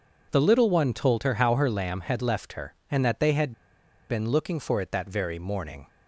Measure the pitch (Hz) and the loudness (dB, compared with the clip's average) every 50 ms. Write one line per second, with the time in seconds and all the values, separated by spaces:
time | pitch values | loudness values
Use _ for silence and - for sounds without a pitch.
0 | _ _ _ _ _ _ - 143 139 180 226 254 240 214 180 170 147 131 117 - | _ _ _ _ _ _ 0 2 4 4 4 4 4 4 4 2 2 2 -2 2
1 | - 135 117 110 - 139 117 101 123 120 120 131 147 127 110 101 92 90 90 95 | 2 2 2 2 0 -2 0 2 2 2 4 2 2 0 0 -2 -2 -2 -4 -6
2 | 90 - 127 110 127 120 110 95 - - - - 71 - _ _ _ _ 147 135 | -4 -4 -4 -2 0 -2 -2 -2 -4 -10 -12 -12 -12 -12 _ _ _ _ -2 0
3 | 127 120 113 _ 151 151 147 147 151 131 117 _ _ _ _ _ _ _ _ _ | 0 0 0 _ 0 0 2 0 -2 -2 -6 _ _ _ _ _ _ _ _ _
4 | _ - 120 107 110 113 123 151 - - 175 151 - - 127 104 92 - - 95 | _ -4 -2 -2 0 2 0 0 0 0 -6 -6 -2 -2 0 0 0 -2 -4 -4
5 | 90 101 92 104 95 85 85 85 87 95 101 98 82 73 71 71 65 _ _ _ | -4 -2 -2 -2 -2 -2 -4 -6 -4 -4 -4 -4 -4 -6 -10 -14 -16 _ _ _
6 | _ | _